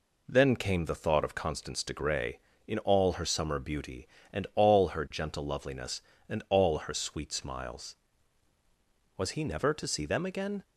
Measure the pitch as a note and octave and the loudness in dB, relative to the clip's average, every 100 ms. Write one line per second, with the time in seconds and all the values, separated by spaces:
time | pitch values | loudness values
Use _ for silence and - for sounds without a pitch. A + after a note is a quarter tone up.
0 | _ _ - A#2 C#3 A#2 G2+ F2+ D#2+ D#2 | _ _ 2 6 6 4 2 0 0 -2
1 | E2 D2+ - - D#2+ C#2+ - C2 - - | 2 2 2 -4 -6 -6 -8 -8 -6 -4
2 | D#2 D2 A#1+ - _ _ - A2 - G2 | -2 0 -2 -8 _ _ -6 -4 4 6
3 | F#2 F2 E2 - D#2 C#2+ C#2 D2 - B1 | 6 2 -4 -2 -2 -2 -2 -6 -6 -14
4 | - - - G2+ F#2 - G#2 G2+ F2+ E2 | -16 -20 -8 -6 -4 4 6 8 4 0
5 | D2 - D2+ D#2 C#2+ C#2+ D2 C2 B1 - | -6 -6 -6 -6 -4 -6 -6 -10 -8 -10
6 | _ _ - G#2+ - G2 F#2 D2+ - D2+ | _ _ -8 -8 2 4 4 2 -4 -6
7 | - D#2+ D2 - C#2+ B1+ B1+ A#1 - - | -6 -8 -8 -8 -8 -8 -8 -10 -16 -20
8 | _ _ _ _ _ _ _ _ _ _ | _ _ _ _ _ _ _ _ _ _
9 | _ - F#2+ D3+ D#3 D#2 C#3 D#3 - - | _ -6 -4 -2 -4 0 -2 -2 -6 -6
10 | - A2 F#3 F#3+ G3 G3+ - | -2 -2 -2 -6 -6 -8 -10